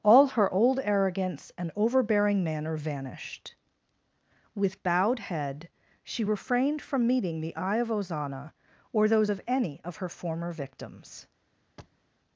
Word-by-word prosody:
All 245 +7 +9
her 220 -7 +2
old 245 +8 +3
arrogance 190 -5 0
and 170 -2 -4
overbearing 210 -4 +3
manner 155 0 -2
vanished. 145 -4 -7 1.0
With 195 -1 -1
bowed 190 +8 +2
head, 155 -4 -5 0.3
she 230 - -3
refrained 245 +8 0
from 250 -5 0
meeting 185 -11 +1
the 160 +1 -6
eye 200 +4 0
of 240 -1 0
Ozana 155 -9 -4 0.4
or 215 -1 +4
those 215 -1 +4
of 200 -2 -1
any 245 - -1
of 175 - -8
her 185 - -5
former 170 0 -5
victims. 140 -4 -11
195 Hz, 130 wpm, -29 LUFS, 165-225 Hz, 1.0 s, All